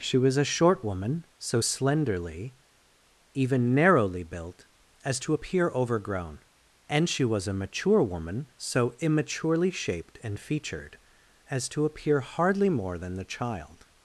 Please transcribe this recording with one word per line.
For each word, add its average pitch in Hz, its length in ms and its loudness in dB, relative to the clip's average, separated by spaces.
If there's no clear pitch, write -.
She - 160 0
was 127 180 4
a 143 80 4
short 175 400 4
woman, 107 440 -4
so - 220 0
slenderly, 113 960 -2
even 127 400 2
narrowly 131 480 4
built, 85 460 -12
as 131 160 -2
to 160 140 -2
appear 175 380 0
overgrown, 104 720 -2
and 156 180 2
she - 160 0
was 107 240 0
a 98 60 -2
mature 156 500 2
woman 87 440 -4
so 120 420 0
immaturely 165 720 0
shaped - 500 -6
and 104 160 -6
featured - 600 -8
as 131 200 -4
to 151 160 0
appear 151 340 0
hardly 196 480 2
more 95 300 0
than 90 180 -6
the 95 80 -6
child. 104 600 -8